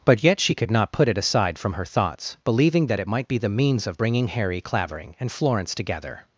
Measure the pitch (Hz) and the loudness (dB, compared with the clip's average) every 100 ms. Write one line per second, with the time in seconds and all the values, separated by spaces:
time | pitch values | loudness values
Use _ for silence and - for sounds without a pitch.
0 | - 117 156 202 - - 117 110 101 - | 6 6 4 2 0 -2 0 2 2 2
1 | 131 98 - 120 92 87 104 92 87 - | 2 2 0 2 0 -2 -6 -4 -2 0
2 | 92 67 - - - 117 160 170 143 98 | 0 -4 -14 -6 -2 2 4 2 0 -2
3 | 95 117 131 120 104 104 139 123 101 87 | -2 -4 -2 -2 0 2 2 2 -2 -2
4 | 113 120 120 113 95 90 - 110 87 76 | 0 0 0 -2 -2 -2 -2 -2 -2 -8
5 | - - 123 - 147 113 90 - 87 82 | -12 -10 -10 -2 0 0 -2 -6 -6 -6
6 | 73 - - | -8 -14 -18